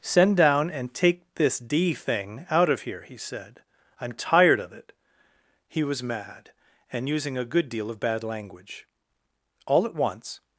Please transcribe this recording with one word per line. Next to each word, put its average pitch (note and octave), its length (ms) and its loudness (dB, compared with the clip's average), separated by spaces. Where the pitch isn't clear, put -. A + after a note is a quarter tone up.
"Send F#3+ 340 4
down D3+ 360 4
and B2+ 240 -8
take F3 400 0
this C#3+ 240 0
d D#3 340 0
thing A2 560 -6
out E3 200 4
of C3 120 0
here," G#2 220 -10
he B2 140 -18
said; A2 440 -14
"I'm A#2+ 140 -8
tired E3 460 6
of F2+ 140 -10
it." - 200 -20
He D#3 160 -2
was C#3 180 -4
mad, G#2 480 -10
and B2+ 160 -4
using C#3+ 300 -4
a B2 80 -4
good D3 240 -2
deal A2 220 -6
of A2 80 -10
bad A2+ 240 -2
language. G#2 640 -10
All E3 200 2
at F3 100 -8
once A#2 440 -6